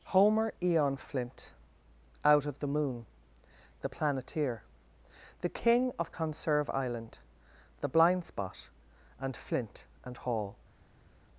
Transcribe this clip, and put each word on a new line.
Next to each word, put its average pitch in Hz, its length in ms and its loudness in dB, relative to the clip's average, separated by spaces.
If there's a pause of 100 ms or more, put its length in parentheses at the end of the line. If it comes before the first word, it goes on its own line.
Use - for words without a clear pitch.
Homer 214 560 4
Eon 156 360 2
Flint: - 560 -6 (720)
"Out 147 200 6
of 143 140 -6
the 143 80 -4
Moon," 139 380 -2 (760)
"The - 80 -6
Planeteer," 139 800 -2 (760)
"The 175 80 -2
King 240 500 2
of 165 120 -4
Conserve 151 600 0
Island," 120 500 -4 (600)
"The 139 80 -2
Blind 170 340 4
Spot" - 460 -6 (500)
and 135 160 -4
"Flint - 520 -4 (180)
and 127 100 -8
Hall." 107 440 -4 (800)